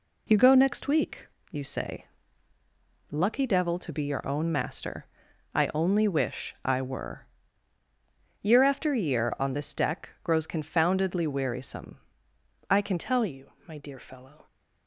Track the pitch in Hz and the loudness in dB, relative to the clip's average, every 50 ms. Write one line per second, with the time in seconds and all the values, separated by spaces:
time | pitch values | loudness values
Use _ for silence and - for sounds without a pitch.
0 | _ _ _ _ _ - 214 202 254 262 269 262 269 269 - - - - 285 320 | _ _ _ _ _ 2 4 6 8 8 8 8 6 4 2 -4 -2 0 2 2
1 | - - - - - - _ _ _ _ - 147 139 - - - - - - - | 0 0 -6 -20 -20 -20 _ _ _ _ -8 -6 -6 -4 -4 -4 -4 -4 -8 -10
2 | - _ _ _ _ _ _ _ _ _ _ _ _ _ _ _ _ _ _ _ | -12 _ _ _ _ _ _ _ _ _ _ _ _ _ _ _ _ _ _ _
3 | _ _ 151 147 165 220 - - 269 247 190 180 175 170 170 180 - - 143 156 | _ _ -2 0 0 0 0 -2 0 2 2 2 2 0 -2 -4 -4 -6 -4 -4
4 | 143 143 143 - - - 139 147 160 165 165 139 - 131 - - - - - - | -4 -2 -4 -4 -2 -2 -2 0 0 0 0 -2 -2 -4 -8 -8 -8 -6 -8 -8
5 | - _ _ _ _ _ _ _ _ _ - 151 147 - - 151 165 180 202 208 | -12 _ _ _ _ _ _ _ _ _ 0 0 0 0 0 0 2 2 4 4
6 | 214 208 170 156 123 - - - - - - _ _ 131 131 131 131 127 131 87 | 2 2 2 2 0 0 -2 -10 -12 -12 -14 _ _ -2 0 0 -2 -4 -6 -6
7 | 57 - - 135 - _ _ _ _ _ _ _ _ _ _ _ _ _ _ _ | -6 -8 -10 -12 -16 _ _ _ _ _ _ _ _ _ _ _ _ _ _ _
8 | _ _ _ _ _ _ _ _ - 202 226 247 269 277 269 - - 302 285 240 | _ _ _ _ _ _ _ _ 2 4 6 6 6 4 2 0 -2 -2 0 0
9 | 180 147 131 117 113 120 - - 135 139 127 147 147 - - - 135 120 165 - | 0 0 0 0 0 -2 -2 -2 -2 -2 -2 -4 -6 -6 -2 -2 -2 -2 -2 -6
10 | - - - _ _ - 165 160 160 - - 160 147 - - 170 160 175 190 185 | -10 -20 -20 _ _ 0 0 0 0 -2 -4 -6 -6 -2 0 2 2 4 2 2
11 | 190 185 175 175 170 151 135 139 135 131 117 123 131 - - 87 67 - - - | 0 0 0 -2 -2 -2 -2 -2 -2 -2 -2 -4 -6 -8 -8 -8 -10 -12 -16 -18
12 | _ _ _ _ _ _ _ _ _ _ _ _ _ _ 190 208 202 - 190 170 | _ _ _ _ _ _ _ _ _ _ _ _ _ _ 0 0 2 0 -2 -2
13 | - - 254 254 233 180 135 135 135 - _ _ _ 170 160 147 - 143 135 120 | 0 0 0 0 0 -2 -4 -10 -16 -20 _ _ _ -14 -14 -10 -10 -10 -10 -12
14 | - - 131 127 127 135 147 147 - _ _ _ _ _ _ _ _ | -14 -16 -16 -16 -16 -20 -20 -20 -20 _ _ _ _ _ _ _ _